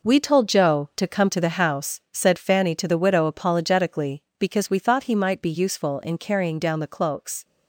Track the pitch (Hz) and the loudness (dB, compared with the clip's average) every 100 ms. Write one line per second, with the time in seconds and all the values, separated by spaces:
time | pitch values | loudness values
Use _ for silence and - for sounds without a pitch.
0 | 214 285 - 285 214 202 175 147 151 - | 4 2 4 2 4 4 4 2 -4 -6
1 | 185 - 196 180 170 165 170 139 - - | -4 0 0 2 -2 0 -2 -2 -6 -12
2 | _ - 190 175 - 190 185 160 170 165 | _ 0 2 2 2 2 2 -2 -2 0
3 | 190 180 156 - 190 170 165 185 175 - | 2 2 0 -2 -2 -2 2 0 0 -4
4 | 143 139 _ _ 196 220 196 190 - 254 | -6 -8 _ _ -2 -2 -2 -2 0 0
5 | - 214 190 190 170 160 190 - 151 139 | 0 0 0 -2 -4 -2 -4 -2 -4 -4
6 | - 165 - 202 175 160 170 156 151 - | -6 -8 -4 -2 -2 -2 -2 -2 -6 -4
7 | 170 139 - - - _ | -4 -4 -10 -12 -14 _